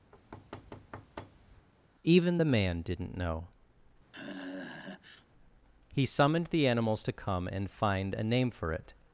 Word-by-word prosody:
Even 175 +1 +6
the 165 - +4
Man 100 - +2
didn't 90 +1 -7
know. 85 -2 -4 2.5
He 140 - +1
summoned 155 +6 +4
the 160 -4 +3
animals 115 -3 +1
to - - -2
come 90 -2 -4
and 95 -1 -5
find 95 -2 -1
a 110 - -4
name 125 +3 +2
for 85 -5 -5
it. - - -10
110 Hz, 110 wpm, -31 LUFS, 90-140 Hz, 2.5 s, Even